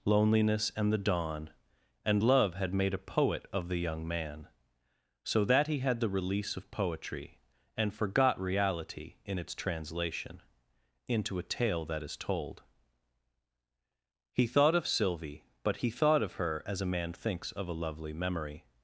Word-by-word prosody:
Loneliness 105 0 +4
and 105 -1 +2
the 110 - +3
dawn 80 -6 -1 0.5
and 105 0 +3
love 120 -6 +5
had 95 0 -3
made 95 0 +2
a 95 0 -4
poet - - +1
of 90 -3 -2
the 90 -1 -1
young 80 -1 -3
man, 75 -3 -4 0.8
so 110 -2 +3
that 130 +7 +5
he 150 -3 0
had 125 -3 +1
the 115 - +2
release 95 +1 -1
of 95 - -11
poetry 85 - -4 0.4
and 105 -2 0
forgot 110 +3 +3
reality 95 -3 -2
in 95 -2 -3
its 85 - -5
translation 80 +1 -4 0.7
into 105 -6 0
a 90 - -3
tale 105 -9 0
that 80 -1 -4
is 75 - -6
told. - - -4 1.7
He 120 - +3
thought 145 +7 +6
of 170 - +2
Sylvie, 85 -8 0 0.2
but - - +1
he 120 - 0
thought 150 +6 +4
of - - -2
her 80 -3 -2
as 100 -1 -3
a 90 -2 -1
man 85 -1 -2
thinks 90 0 -4
of 100 -3 -6
a 85 - -3
lovely 80 -1 -5
memory. 80 -3 -4
95 Hz, 160 wpm, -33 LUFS, 85-110 Hz, 1.7 s, thought